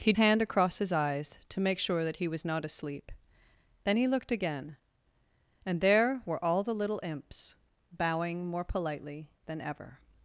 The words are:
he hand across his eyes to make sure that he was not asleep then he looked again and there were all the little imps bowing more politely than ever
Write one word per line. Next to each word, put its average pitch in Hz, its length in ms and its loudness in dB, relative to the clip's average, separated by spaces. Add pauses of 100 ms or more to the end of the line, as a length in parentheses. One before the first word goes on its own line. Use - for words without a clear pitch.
he 214 140 6
hand 220 280 6
across 185 360 2
his 190 120 0
eyes 147 560 -2
to - 140 -4
make 190 180 2
sure 170 240 0
that 160 140 -2
he 175 100 -2
was 160 180 -4
not 160 200 -2
asleep 143 480 -8 (720)
then 202 100 4
he 247 140 4
looked 254 240 0
again 151 420 -4 (880)
and 180 140 0
there 226 460 4
were 160 180 -4
all 175 220 2
the 226 100 -2
little 208 300 -2
imps - 500 -10 (380)
bowing 170 540 -2
more 175 180 -4
politely 151 640 -4 (160)
than 160 160 -8
ever - 400 -10 (240)